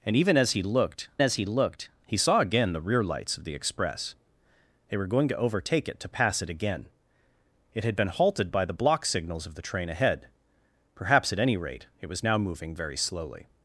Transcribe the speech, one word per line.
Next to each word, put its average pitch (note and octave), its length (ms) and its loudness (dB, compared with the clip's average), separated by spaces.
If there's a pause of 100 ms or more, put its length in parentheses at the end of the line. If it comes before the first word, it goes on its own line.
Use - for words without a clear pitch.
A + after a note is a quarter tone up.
And A2 100 0
even F3 220 6
as B2+ 140 4
he G2 120 0
looked G2+ 460 0 (120)
as C3+ 140 4
he G2 120 -2
looked, G#2+ 440 -2 (160)
he G#2+ 100 -2
saw G3 240 4
again G#2+ 320 2
the D#2+ 80 -2
rear G#2+ 240 0
lights D2+ 320 -4
of D#2 80 -14
the D#2 100 -6
express. - 600 -6 (760)
They G#2+ 80 -4
were G2 100 -2
going B2+ 220 2
to - 80 -2
overtake A#2+ 520 -2
it - 120 -12
to - 80 -10
pass A2 340 0
it F2 80 -6
again. E2+ 360 -4 (880)
It G#2+ 100 -4
had A2+ 100 0
been G2 140 2
halted A2 420 2
by F#2+ 140 2
the F2 80 -4
block C#3+ 320 2
signals E2 420 -4
of E2 80 -14
the F#2 80 -12
train F2 260 -4
ahead, E2+ 380 0 (680)
perhaps B2 380 2
at F#2 60 -2
any A#2 180 4
rate C#2 300 -8 (140)
it E2+ 80 -12
was F2+ 140 -6
now A2 140 2
moving E2 380 -2
very D2+ 220 -6
slowly. D2+ 500 -6 (180)